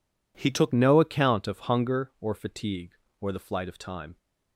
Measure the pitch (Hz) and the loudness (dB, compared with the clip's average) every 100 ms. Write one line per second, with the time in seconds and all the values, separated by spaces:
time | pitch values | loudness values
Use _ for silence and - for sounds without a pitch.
0 | _ _ _ - 139 135 156 120 127 151 | _ _ _ -4 -4 2 2 4 6 6
1 | 160 - 135 107 110 98 - 123 120 131 | 4 2 2 2 -2 -8 -2 0 0 -4
2 | 131 _ 110 104 107 - 107 95 90 _ | -6 _ -6 -6 -8 -8 -6 -6 -10 _
3 | _ _ 98 92 - 95 92 - - 90 | _ _ -8 -8 -6 -6 -6 -10 -12 -10
4 | 78 85 _ _ _ | -12 -18 _ _ _